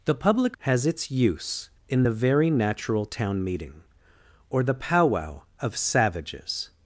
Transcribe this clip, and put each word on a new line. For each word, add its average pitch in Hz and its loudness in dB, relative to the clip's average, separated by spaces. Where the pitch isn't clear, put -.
The 151 2
public 226 0
has 127 2
its - -2
use 123 0
in 127 2
the 120 4
very 131 2
natural 107 0
town 98 -2
meeting, 80 -6
or 131 0
the 131 0
powwow 113 0
of - -4
savages. - -2